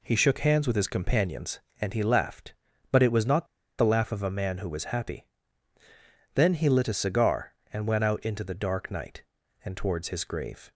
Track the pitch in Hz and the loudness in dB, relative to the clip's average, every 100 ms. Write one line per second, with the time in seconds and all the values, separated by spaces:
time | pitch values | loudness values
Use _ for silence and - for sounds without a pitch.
0 | - 113 139 - 151 151 143 107 95 98 | 0 2 2 2 2 2 2 0 0 0
1 | 92 120 92 65 - - _ _ 101 113 | 2 2 0 -4 -8 -12 _ _ -4 -2
2 | 104 120 - - - - _ _ _ 131 | 2 2 0 -10 -20 -20 _ _ _ 4
3 | 127 117 110 151 - _ _ - 113 113 | 6 4 2 0 -2 _ _ 0 2 2
4 | 110 101 98 98 95 92 98 76 - 120 | 0 -4 -4 -4 -4 -4 -6 -6 -4 -6
5 | - 69 _ _ _ _ _ _ _ - | -6 -10 _ _ _ _ _ _ _ -20
6 | _ _ _ - 170 165 151 127 120 110 | _ _ _ 2 2 4 4 4 2 -2
7 | 98 110 113 60 - _ _ 107 107 110 | -2 2 2 0 -6 _ _ -6 -2 0
8 | 110 107 113 104 95 92 98 92 - 92 | 0 0 -4 -6 -6 -4 -2 -4 -4 -8
9 | - - _ _ _ _ - - 101 85 | -8 -16 _ _ _ _ -10 -4 -2 -2
10 | - 90 - 82 60 52 - | -4 -8 -6 -6 -6 -10 -20